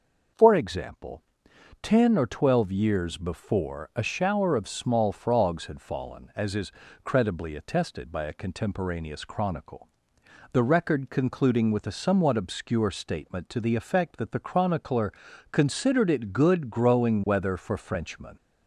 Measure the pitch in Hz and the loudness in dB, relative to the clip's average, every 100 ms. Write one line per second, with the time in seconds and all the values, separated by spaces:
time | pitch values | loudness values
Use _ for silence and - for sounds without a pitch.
0 | _ _ _ _ 226 196 107 95 120 - | _ _ _ _ 8 8 2 -6 -8 -12
1 | 65 - _ _ _ _ - - - 220 | -14 -14 _ _ _ _ -20 -18 2 4
2 | 240 208 123 - 139 123 95 95 107 98 | 4 4 0 2 4 4 2 0 2 2
3 | 87 80 85 82 - 104 71 69 76 - | -2 -6 -8 -8 -2 -2 -2 -8 -8 -6
4 | 107 - 185 208 190 131 98 - 123 117 | -6 -2 -2 0 0 -2 -4 -8 -2 2
5 | 107 - - 120 92 85 - 71 - 69 | 0 -2 0 2 2 -2 -10 -14 -10 -10
6 | - - - - 104 101 90 - - - | -8 -16 -14 -8 -4 -4 -6 -12 -20 -16
7 | - 135 107 82 82 73 - 170 175 - | -2 0 0 -2 -8 -10 -4 -4 -4 -8
8 | 76 80 76 - 92 - 107 95 92 85 | -8 -8 -8 -8 -10 -6 -6 -4 -4 -6
9 | 80 73 - - 104 78 - - - _ | -8 -12 -10 -4 -4 -4 -12 -20 -20 _
10 | _ _ _ - - 131 120 170 - 147 | _ _ _ -20 -2 0 4 2 2 -2
11 | 135 - 127 - 135 120 110 104 - - | 0 -2 -2 2 2 4 2 0 -4 -4
12 | - 190 156 113 90 - - 117 107 - | 2 4 4 2 -4 -12 -2 0 0 -2
13 | - 82 - 90 - 123 113 113 - 185 | -8 -8 -6 -10 -6 -4 0 -2 0 -2
14 | 170 - 113 127 - 185 185 160 - 120 | -2 -6 -6 -6 -2 0 0 -2 -2 -2
15 | 104 - - - _ - 143 - 262 262 | -2 -6 -20 -20 _ 0 0 0 0 2
16 | 196 135 110 95 160 185 131 117 120 123 | 2 0 -2 2 2 2 -2 2 4 4
17 | 120 107 98 98 95 90 - 98 - 95 | 2 2 2 0 0 -4 -4 -6 -4 -6
18 | 78 - 110 101 _ _ | -6 -14 -16 -18 _ _